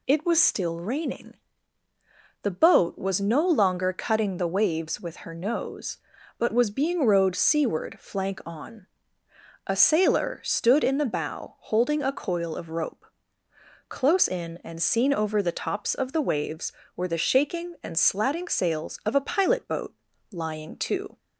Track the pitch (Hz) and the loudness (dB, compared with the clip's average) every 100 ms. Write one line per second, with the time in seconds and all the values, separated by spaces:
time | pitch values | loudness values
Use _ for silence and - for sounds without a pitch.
0 | - 285 339 330 - - 175 170 175 277 | 2 2 2 2 2 0 -2 -2 -4 -2
1 | 320 - - - _ _ _ _ _ _ | -4 -6 -12 -18 _ _ _ _ _ _
2 | _ _ _ _ 202 175 339 302 175 - | _ _ _ _ -6 4 6 6 4 -2
3 | 190 185 196 247 359 269 190 180 185 185 | -4 0 0 2 2 4 2 2 -2 -4
4 | - 220 208 180 175 185 208 160 160 - | -2 0 0 -2 -2 2 0 0 -4 -8
5 | 190 - 170 165 185 214 - - - - | -8 -10 -12 -6 -4 -4 -6 -8 -12 -14
6 | _ - - _ 233 233 214 214 320 349 | _ -20 -20 _ 0 2 2 0 0 2
7 | 240 196 190 185 - 302 269 160 - - | 4 4 4 0 0 2 2 0 -4 -12
8 | - 196 190 196 - 160 123 - 180 _ | -8 -4 -4 -4 -8 -10 -10 -14 -20 _
9 | _ _ _ - - - - 196 - 320 | _ _ _ -20 -20 -12 -4 0 2 4
10 | 370 170 - - - - 233 294 262 277 | 4 2 -2 -6 -6 0 4 4 4 0
11 | 277 175 147 80 - _ - 220 247 302 | -2 -2 -4 -6 -12 _ 0 2 2 2
12 | 262 269 - 175 170 165 170 160 160 - | 0 -2 -2 -2 -2 -4 -4 -4 -4 -6
13 | - _ _ _ _ _ - - _ - | -20 _ _ _ _ _ -20 -20 _ 0
14 | 262 359 - 180 170 165 - 165 - 226 | 2 4 2 -2 -4 -8 -8 -6 -2 2
15 | 269 269 214 214 175 165 - 175 - - | 2 2 2 0 0 -2 -4 -4 -4 -4
16 | 262 320 220 151 147 160 - - - - | -2 0 0 0 -2 -6 -8 -12 -16 -4
17 | 180 165 - 262 294 339 349 339 160 165 | -2 0 4 4 4 -4 -6 -8 -6 -2
18 | - 190 233 320 359 - 175 156 170 - | -2 2 0 0 -4 -2 0 0 -4 -4
19 | - 269 277 - 370 214 - 160 58 _ | 0 0 0 0 2 2 0 -4 -4 _
20 | _ _ _ 175 160 156 156 - - 214 | _ _ _ -6 -4 -6 -10 -8 -4 -2
21 | - - _ | -4 -14 _